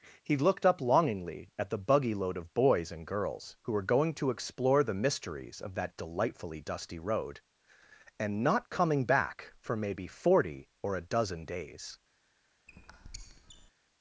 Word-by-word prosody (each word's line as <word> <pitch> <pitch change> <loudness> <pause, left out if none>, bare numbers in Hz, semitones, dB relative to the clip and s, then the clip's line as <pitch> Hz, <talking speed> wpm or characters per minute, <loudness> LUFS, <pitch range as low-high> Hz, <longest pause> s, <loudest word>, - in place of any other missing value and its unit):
He 150 - +2
looked 190 +8 +3
up 180 -5 +6
longingly 120 - +2
at - - -3
the 115 - -2
buggy 115 +3 +3
load 95 -2 -3
of 85 -2 -10
boys 120 -10 +4
and 85 -1 -11
girls - - -5
who - - -6
were 105 -1 0
going 155 +10 +3
to 140 -3 0
explore 130 +3 +2
the 105 - -3
mysteries 135 +9 -3
of 95 - -10
that 90 0 -4
delightfully 80 -1 -4
dusty 80 +3 -8
road 105 +7 -4 0.8
and 105 +1 -2
not 240 - +2
coming 150 -7 +2
back - - +1
for 125 - -4
maybe 100 -4 -5
forty 85 - +2
or 100 - -2
a 85 -2 -6
dozen 90 -5 -1
days. - - -9
105 Hz, 150 wpm, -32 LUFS, 90-140 Hz, 0.8 s, up